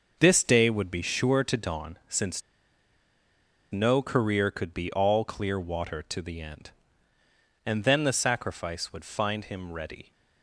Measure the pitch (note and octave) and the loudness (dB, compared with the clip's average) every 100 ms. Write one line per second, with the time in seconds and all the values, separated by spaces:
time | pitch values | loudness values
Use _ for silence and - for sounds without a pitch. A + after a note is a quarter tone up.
0 | _ _ E3+ F#3 - A#2+ A#2 G#2+ F#2 F2+ | _ _ 6 6 6 6 6 2 -2 -4
1 | F2 - B2+ C3+ C3+ A#2+ F#2+ D#2+ D#2 F2 | -4 0 2 2 2 -2 -2 -4 -8 -14
2 | _ - G2 E2+ _ _ _ _ _ _ | _ -4 -4 -6 _ _ _ _ _ _
3 | _ _ _ _ _ _ _ G2+ A2+ C3 | _ _ _ _ _ _ _ 0 2 2
4 | C3 C3+ G#2+ G#2 G2+ - F2 F2 F2 G2 | 2 0 2 2 0 -2 -8 -6 -4 2
5 | G2 G#2+ G#2+ - G2+ G2 F2 E2+ E2+ D#2 | 2 2 0 -6 -4 -2 -4 -6 -6 -8
6 | - - E2+ E2 D#2 - - _ _ _ | -8 -10 -8 -10 -12 -14 -20 _ _ _
7 | _ _ _ _ _ _ - G#2+ G#2 D3 | _ _ _ _ _ _ -4 0 2 4
8 | D3 - B2+ A#2+ - - E2+ E2+ - E2 | 2 0 0 -2 -4 -8 -8 -8 -10 -12
9 | - - G#2 G#2 G2 F#2+ F2 E2 D#2 - | -10 -2 -2 -2 -8 -10 -8 -10 -10 -12
10 | - _ _ _ | -18 _ _ _